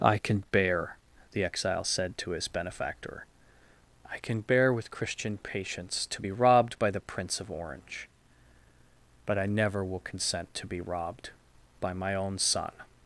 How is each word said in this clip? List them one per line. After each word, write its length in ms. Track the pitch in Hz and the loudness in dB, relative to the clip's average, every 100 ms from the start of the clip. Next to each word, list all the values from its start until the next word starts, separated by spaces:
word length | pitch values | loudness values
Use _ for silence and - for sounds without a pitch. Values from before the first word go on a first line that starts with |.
"I 160 | 113 107 | 6 4
can 280 | - 104 - | 2 0 4
bear," 460 | 101 92 87 78 - _ - - | 4 4 2 -2 -8 _ -20 -8
the 100 | - | -2
exile 400 | 87 - 95 87 | -2 0 -2 0
said 340 | - - 90 85 | -2 -2 -2 -4
to 120 | - | -4
his 160 | 82 - | -4 -2
benefactor, 800 | 90 87 - 76 - - - - _ - - - - - _ - | -4 -4 -6 -6 -6 -12 -12 -16 _ -20 -20 -20 -20 -20 _ -14
"I 60 | - | -10
can 240 | - 113 | -4 -4
bear 320 | 107 127 131 | 4 6 6
with 180 | 117 - | 4 -2
Christian 500 | - 113 - 110 104 | -6 -6 -4 -4 -6
patience 680 | - 101 95 - 90 - - | -6 -6 -4 -8 -6 -6 -6
to 100 | - | -4
be 120 | 104 | -6
robbed 460 | 98 123 127 123 - | 4 8 8 6 2
by 120 | 107 | 0
the 100 | 98 | 0
Prince 400 | - - 90 - | -6 -8 -4 -6
of 100 | 95 | -6
Orange; 580 | 80 82 67 - - - _ _ - - - - - - - - - | -8 -8 -10 -12 -16 -16 _ _ -20 -20 -20 -20 -20 -20 -20 -20 -10
but 140 | - 101 | -2 0
I 80 | 98 | 2
never 360 | 104 104 101 | 2 2 2
will 180 | 95 92 | -2 -4
consent 520 | - 92 - 87 87 | -8 -4 -4 -4 -6
to 120 | - 95 | -10 -8
be 140 | 90 | -6
robbed 500 | 90 87 85 - - - - - - - | -4 -4 -4 -8 -16 -18 -20 -20 -20 -4
by 140 | 98 | -4
my 180 | 92 92 | -2 -2
own 220 | 98 98 95 | 0 -2 0
son." 340 | - - 80 - - - | 0 0 -2 -10 -20 -20